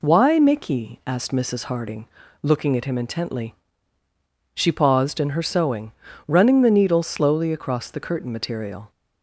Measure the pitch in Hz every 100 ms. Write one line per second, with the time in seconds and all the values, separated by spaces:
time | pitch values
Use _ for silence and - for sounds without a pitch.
0 | 147 175 269 320 285 294 - 127 113 120
1 | - 127 - 131 123 123 - 123 110 110
2 | 113 _ - _ 143 151 147 127 135 127
3 | 120 - 170 127 113 _ _ _ _ _
4 | _ _ _ _ _ - 170 - 143 131
5 | 139 - 147 147 165 180 156 110 110 _
6 | - - - 160 233 269 240 208 196 170
7 | 165 - 147 156 165 160 - 123 - 143
8 | - 170 170 113 - 113 104 95 107 _
9 | _ _